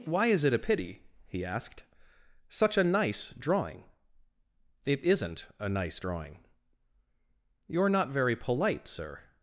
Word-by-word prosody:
"Why 180 Hz, +8 st, +2 dB
is 200 Hz, -9 st, +4 dB
it 140 Hz, -3 st, +4 dB
a 115 Hz, -, +3 dB
pity?" 220 Hz, -1 st, -2 dB, 0.2 s
he -, -, -6 dB
asked. -, -, -6 dB, 0.7 s
"Such 215 Hz, -1 st, +2 dB
a 195 Hz, -, +7 dB
nice 175 Hz, -, +2 dB
drawing." -, -, -2 dB, 1.0 s
"It 140 Hz, 0 st, +1 dB
isn't 175 Hz, -, +1 dB
a 105 Hz, -1 st, -4 dB
nice 95 Hz, -4 st, -2 dB
drawing." 85 Hz, -5 st, -7 dB, 1.2 s
"You're 185 Hz, +5 st, +2 dB
not 195 Hz, -6 st, +3 dB
very 130 Hz, -4 st, +2 dB
polite, 125 Hz, +1 st, -1 dB
sir." -, -, -6 dB
140 Hz, 135 wpm, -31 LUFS, -, 1.2 s, a